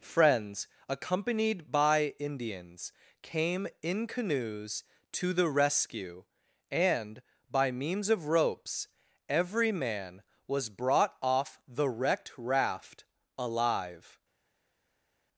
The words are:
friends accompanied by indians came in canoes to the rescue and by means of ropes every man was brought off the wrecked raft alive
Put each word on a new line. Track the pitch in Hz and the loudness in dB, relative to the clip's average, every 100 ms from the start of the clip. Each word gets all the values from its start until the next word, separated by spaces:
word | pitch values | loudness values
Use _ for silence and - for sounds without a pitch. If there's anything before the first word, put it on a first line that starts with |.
friends | - 165 156 123 104 101 - _ - | -2 6 6 6 0 -10 -12 _ -8
accompanied | 139 - 185 208 220 220 196 151 | -6 -2 -2 0 0 0 -2 -2
by | 147 151 156 151 - | 2 4 4 0 -2
indians | 143 143 117 95 87 87 - _ - _ | -6 -4 -4 -6 -10 -14 -14 _ -20 _
came | - 160 165 180 196 _ | -6 -2 0 -2 -6 _
in | 160 196 226 | -4 -2 -2
canoes | - 214 139 113 107 107 - - _ _ | -4 0 0 -2 -6 -8 -10 -10 _ _
to | - 180 | -4 0
the | 175 170 | 2 2
rescue | 139 143 - - 117 92 87 - _ _ _ _ | 4 2 2 -2 -6 -8 -10 -18 _ _ _ _
and | 143 185 135 107 107 _ _ _ | 0 2 0 -4 -14 _ _ _
by | 131 135 | 0 2
means | 123 147 196 196 | 0 -2 -2 2
of | 214 | 0
ropes | 151 165 139 92 - - - _ _ _ - | 4 4 4 0 -8 -10 -10 _ _ _ -2
every | 147 180 214 226 | 0 0 0 0
man | 196 127 104 92 92 _ _ - | 0 -2 -4 -6 -14 _ _ -4
was | 139 120 | -2 -2
brought | 101 127 143 190 _ | -4 2 4 2 _
off | 131 131 143 - - | 0 2 0 -12 -10
the | 123 139 | -2 0
wrecked | 113 127 190 - | 2 0 0 -4
raft | - 123 135 117 95 - - _ _ _ - | -10 0 2 2 -2 -10 -20 _ _ _ -6
alive | 123 113 120 107 90 87 - - _ _ _ _ _ _ _ _ _ _ _ | -4 0 2 0 -4 -12 -20 -20 _ _ _ _ _ _ _ _ _ _ _